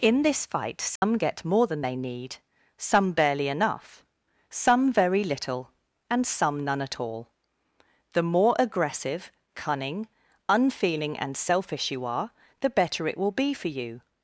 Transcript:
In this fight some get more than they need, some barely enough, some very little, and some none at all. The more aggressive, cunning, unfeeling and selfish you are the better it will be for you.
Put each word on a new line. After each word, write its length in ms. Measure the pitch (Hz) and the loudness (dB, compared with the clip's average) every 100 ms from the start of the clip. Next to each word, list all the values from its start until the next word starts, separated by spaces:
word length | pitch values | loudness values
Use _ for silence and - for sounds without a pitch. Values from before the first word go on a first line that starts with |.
In 220 | 233 254 | 4 4
this 240 | 302 269 - | 2 0 -4
fight 340 | 147 113 - | -4 -4 -6
some 380 | - - 202 226 | -8 -2 0 2
get 260 | 156 - | -2 -4
more 220 | 165 202 233 | 0 2 2
than 160 | 151 | 0
they 140 | 135 127 | -4 -4
need, 420 | 127 123 127 - _ _ _ _ | -6 -8 -12 -16 _ _ _ _
some 340 | - 208 190 | 2 4 4
barely 380 | 165 147 143 139 | 2 2 2 -2
enough, 560 | 143 208 - - - _ _ _ _ _ | 0 0 -2 -12 -20 _ _ _ _ _
some 440 | - - 240 262 | -2 4 4 4
very 320 | 226 180 190 202 | 4 4 2 0
little, 460 | 135 - 127 123 _ _ _ _ | -4 -4 -8 -8 _ _ _ _
and 160 | 240 240 | 0 0
some 380 | - 160 147 | 0 0 0
none 160 | 143 139 | -2 -2
at 220 | 135 - | -4 -6
all. 260 | 120 113 117 _ _ _ _ _ _ _ _ | -6 -8 -12 _ _ _ _ _ _ _ _
The 100 | 175 | -2
more 320 | 170 175 214 - | 2 4 4 4
aggressive, 720 | 247 185 151 - 135 165 - _ _ - | 0 0 -2 -2 -6 -6 -10 _ _ -10
cunning, 520 | - 139 135 180 220 _ _ _ - | -4 -4 -4 -6 -10 _ _ _ 2
unfeeling 720 | 214 269 - 185 160 151 151 | 4 4 2 0 0 -4 -4
and 180 | 139 135 | -6 -6
selfish 560 | - 180 185 147 - | 0 0 0 -6 -4
you 140 | 131 123 | -4 -4
are 260 | 123 214 _ _ _ | -4 -6 _ _ _
the 80 | 269 | 0
better 380 | - 175 - 156 | 2 0 0 -4
it 100 | - | -2
will 140 | 196 | -2
be 220 | 202 277 | 0 -2
for 140 | 277 170 | -2 -6
you. 340 | 135 120 120 _ _ | -6 -8 -10 _ _